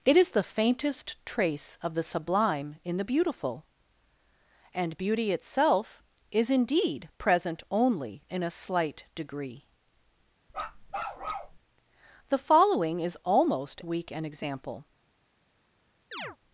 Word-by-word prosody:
It 275 +6 +7
is 365 -1 +8
the 210 -4 +1
faintest 250 +5 0
trace 170 -10 -1
of 170 -1 -3
the 165 - 0
sublime 165 -2 0
in 175 0 -3
the 200 - -2
beautiful; 305 - -1 1.1
and 175 -4 -3
beauty 215 +3 0
itself 275 - +2 0.3
is 225 +3 +2
indeed 270 - +2
present 175 -4 +2
only 195 - +1
in 185 0 -4
a 170 - -1
slight 170 -3 -2
degree. 145 -4 -9 2.6
The 275 - +3
following 310 - +6
is 170 -2 -3
almost 185 - +3
weak 170 0 -5
an 155 +2 -5
example. 145 -3 -8
180 Hz, 105 wpm, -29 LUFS, 160-245 Hz, 2.6 s, is